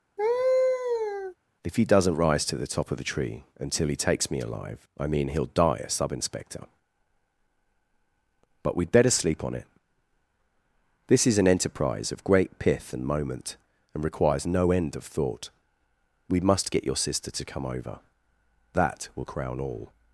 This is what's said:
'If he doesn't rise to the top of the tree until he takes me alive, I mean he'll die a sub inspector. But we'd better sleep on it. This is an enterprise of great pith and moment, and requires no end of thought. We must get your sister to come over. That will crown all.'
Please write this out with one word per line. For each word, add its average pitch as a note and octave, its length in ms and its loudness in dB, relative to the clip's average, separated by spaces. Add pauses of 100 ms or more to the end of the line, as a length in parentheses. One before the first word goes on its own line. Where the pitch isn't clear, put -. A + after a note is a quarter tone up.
(1600)
'If - 140 -6
he A2+ 80 4
doesn't F#2 320 4
rise D#2 300 2
to - 100 -4
the A#1 120 -6
top - 220 -4
of - 80 -4
the - 60 -12
tree A#1 400 -6 (140)
until C#2+ 300 -4
he C#2+ 80 -2
takes - 340 0
me C#2 100 -4
alive, A1 480 -10 (100)
I C#2 80 -4
mean D2 220 0
he'll C#2 180 -2
die D2+ 380 2
a - 60 -12
sub C#2 220 -2
inspector. - 520 -10 (2000)
But - 140 0
we'd F2 160 0
better B2 180 8
sleep - 340 0
on B1 100 -4
it. B1 120 -10 (1400)
This - 180 6
is A2 120 4
an F#2+ 100 6
enterprise C2 640 0
of - 120 -12
great F#2+ 340 2
pith - 360 0
and B1 100 -6
moment, C#2 540 -4 (360)
and D2+ 100 -4
requires D2+ 420 0
no F2+ 260 2
end E2 240 0
of B1+ 80 -10
thought. B1+ 460 -4 (800)
We F#2 100 2
must F#2+ 320 2
get - 140 0
your C2 100 0
sister - 360 -4
to - 120 -8
come C2+ 220 -8
over. B1 340 -8 (760)
That E2+ 420 0
will B1+ 100 -6
crown B1+ 340 -6
all.' A#1+ 320 -8 (220)